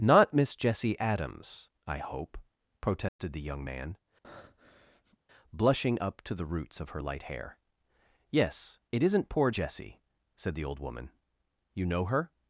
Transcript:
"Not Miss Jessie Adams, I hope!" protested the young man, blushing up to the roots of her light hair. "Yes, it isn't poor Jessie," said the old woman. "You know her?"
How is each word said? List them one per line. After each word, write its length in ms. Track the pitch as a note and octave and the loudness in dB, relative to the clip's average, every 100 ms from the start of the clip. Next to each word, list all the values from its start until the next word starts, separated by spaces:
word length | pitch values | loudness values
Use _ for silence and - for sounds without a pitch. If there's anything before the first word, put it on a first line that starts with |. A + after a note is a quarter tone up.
"Not 300 | G#2+ F3 - | 10 8 8
Miss 220 | C#3+ C#3+ | 4 2
Jessie 420 | - F3 - A#2 - | 2 0 2 -2 0
Adams, 720 | A2+ G#2 D2 E2 - - - _ | 0 0 -4 -8 -14 -16 -18 _
I 140 | - C#2+ | -8 -6
hope!" 400 | - C2 E2 - - _ _ _ | -6 -8 -10 -12 -18 _ _ _
protested 520 | G#2+ F#2+ F#2 _ F2+ | -2 -2 -4 _ -8
the 60 | D2+ | -6
young 240 | D2 C#2+ | -6 -6
man, 320 | C2+ C2 C#2 F#2+ _ _ - - - _ - _ _ _ _ _ _ - _ | -8 -8 -8 -12 _ _ -20 -20 -20 _ -20 _ _ _ _ _ _ -20 _
blushing 480 | D#2+ A#2 C3+ B2+ A#2+ | 2 4 4 2 0
up 220 | F#2+ - | -2 -6
to 140 | - | -8
the 100 | F2+ | -6
roots 340 | D#2 E2 C2+ - | -2 -4 -4 -10
of 120 | D2+ | -8
her 100 | D2+ | -6
light 220 | C#2 C#2 | -6 -6
hair. 340 | - C2 - - _ _ _ _ _ _ _ | -8 -10 -10 -16 _ _ _ _ _ _ _
"Yes, 480 | D3 F2 - - - _ | 2 2 0 -10 -14 _
it 100 | A#2+ | 0
isn't 280 | E3+ G3+ - | 4 2 2
poor 200 | - C3+ | 2 2
Jessie," 540 | G#2+ D2+ - G1+ - _ _ _ - | 2 -4 -6 -12 -16 _ _ _ -6
said 200 | G2+ D2+ | -6 -4
the 80 | |
old 160 | C#2+ C#2+ | -4 -4
woman. 320 | C2+ A#1 B1 _ _ _ _ _ _ - | -8 -10 -14 _ _ _ _ _ _ -4
"You 100 | F2+ | 0
know 200 | F2 F#2 | 0 2
her?" 260 | C3+ E3+ _ | 0 -2 _